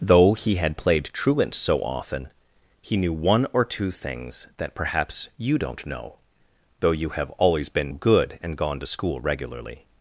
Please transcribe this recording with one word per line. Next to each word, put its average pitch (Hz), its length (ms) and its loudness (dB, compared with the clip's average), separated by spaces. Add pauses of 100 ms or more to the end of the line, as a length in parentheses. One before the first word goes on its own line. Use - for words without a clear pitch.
Though 95 300 8
he 107 220 0
had 80 220 0
played 80 360 2
truant 139 400 0
so - 260 0
often, 65 500 -6 (520)
he - 160 -2
knew 90 160 2
one 95 400 2
or 123 100 4
two 98 280 -4
things 62 560 -10 (100)
that 76 160 -8
perhaps - 640 -4
you 135 220 -2
don't 64 260 -6
know, - 320 -10 (640)
though 85 120 2
you 80 180 -2
have 73 280 -4
always 80 320 2
been 71 240 -2
good 85 520 2
and 82 120 -6
gone 73 260 -4
to - 60 -8
school 71 360 -4
regularly. 62 640 -8 (140)